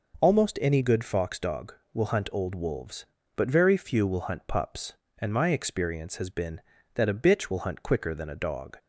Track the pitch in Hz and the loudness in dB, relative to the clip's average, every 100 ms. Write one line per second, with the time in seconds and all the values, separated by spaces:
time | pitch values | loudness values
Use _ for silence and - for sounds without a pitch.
0 | _ - 170 214 214 - 139 139 127 113 | _ 2 4 6 4 2 2 4 4 2
1 | - 98 92 - 90 76 - - _ - | 2 0 0 -2 -4 -4 -10 -18 _ -4
2 | 107 110 98 101 92 92 82 69 60 - | 0 0 -2 -4 -4 -4 -4 -6 -10 -16
3 | - _ _ - 110 156 185 196 - 117 | -18 _ _ -2 2 4 4 2 2 2
4 | 98 92 - 85 - - - - - _ | 2 0 -4 -8 -2 -2 -2 -8 -14 _
5 | _ _ 101 110 160 156 - - 85 82 | _ _ -4 0 0 0 -4 -2 -2 -4
6 | 80 - 92 - 82 82 _ _ _ - | -10 -8 -6 -4 -6 -8 _ _ _ -2
7 | 104 104 170 202 - 92 98 80 - 127 | 0 4 4 4 0 -4 -4 -8 -2 -2
8 | 82 78 78 76 85 65 67 - | 0 -6 -8 -6 -4 -6 -10 -18